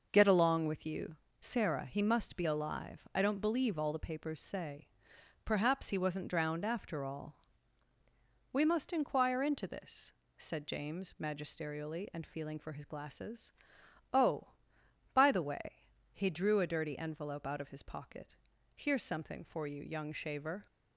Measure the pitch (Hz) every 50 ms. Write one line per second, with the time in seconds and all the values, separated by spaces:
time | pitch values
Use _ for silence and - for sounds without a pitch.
0 | _ _ - 202 208 202 190 175 170 165 165 165 160 151 156 - - 160 156 135
1 | - - 156 - _ _ _ _ - - - 247 220 180 147 131 - 123 - 202
2 | 202 208 226 233 - - - - 175 160 151 151 151 156 156 - - - - -
3 | - - _ 185 196 208 208 196 190 214 220 254 262 240 175 156 156 151 151 160
4 | - - 160 156 - 160 160 - - - - 190 170 147 143 147 - _ _ _
5 | _ - - - - - _ _ _ - 220 190 208 240 269 - - - 196 190
6 | 180 185 165 190 180 165 175 170 160 160 160 170 175 220 240 220 - - 170 147
7 | 135 135 139 139 - 147 - _ _ _ _ _ _ _ _ _ _ _ _ _
8 | _ _ _ _ _ _ _ _ _ _ - 269 311 311 339 311 - - 359 320
9 | 285 - - 262 254 254 254 254 269 302 285 - - - - - - - - -
10 | - - _ _ _ _ _ - - - 170 151 147 - 143 147 143 147 156 180
11 | 190 - - - 170 151 151 147 151 - - - 151 151 147 151 151 151 160 170
12 | 202 - - 165 160 - - 160 156 151 156 151 - 160 143 147 143 - - 147
13 | 147 143 - - - 196 240 - - - _ _ - - - - - - - -
14 | _ _ - 262 262 185 147 - - - - _ _ _ _ _ _ _ _ _
15 | _ _ _ 262 277 285 226 185 147 147 139 - - - - _ _ _ _ _
16 | _ _ _ - 196 190 156 160 185 208 214 202 185 156 170 160 160 151 143 -
17 | 165 160 151 - 151 147 143 143 - 139 143 139 143 - - 139 - - - 147
18 | 139 - - - - _ - _ _ _ _ _ _ _ _ - - - 285 254
19 | - - 170 156 - - - - 175 - - 160 151 147 143 143 - - 156 156
20 | 151 151 156 - - 160 147 147 147 156 170 208 196 _ _ _ _ _ _